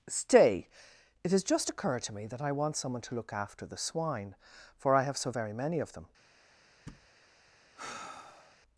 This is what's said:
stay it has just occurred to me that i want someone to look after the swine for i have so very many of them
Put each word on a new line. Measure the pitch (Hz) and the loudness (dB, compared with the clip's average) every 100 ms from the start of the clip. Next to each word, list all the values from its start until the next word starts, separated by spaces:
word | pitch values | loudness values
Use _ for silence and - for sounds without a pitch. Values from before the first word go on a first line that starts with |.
| - | -6
stay | - - 247 143 92 - - - - _ _ | -8 6 8 8 4 -6 -20 -20 -20 _ _
it | 175 | 0
has | 190 | 2
just | - 320 - | 2 0 0
occurred | - 196 123 | -4 -2 -2
to | - | -4
me | 104 | -8
that | 107 123 | -10 -6
i | 147 | -4
want | 143 151 147 | 0 -2 -2
someone | 135 123 | -6 -6
to | - 120 | -6 -8
look | - | -6
after | 107 101 - 92 | -6 -6 -8 -12
the | 95 | -8
swine | - 165 160 120 98 - - - - _ | -6 -4 -4 -6 -8 -14 -20 -20 -20 _
for | 139 | 4
i | 135 | 4
have | 135 131 | 4 -4
so | 131 | -4
very | 120 110 | -4 -4
many | 110 143 165 | -4 -2 -2
of | 110 | -4
them | - 80 _ _ _ _ _ _ _ - - _ _ _ _ _ _ _ - - - - - - - - _ _ | -10 -18 _ _ _ _ _ _ _ -20 -20 _ _ _ _ _ _ _ -16 -14 -12 -14 -16 -18 -20 -20 _ _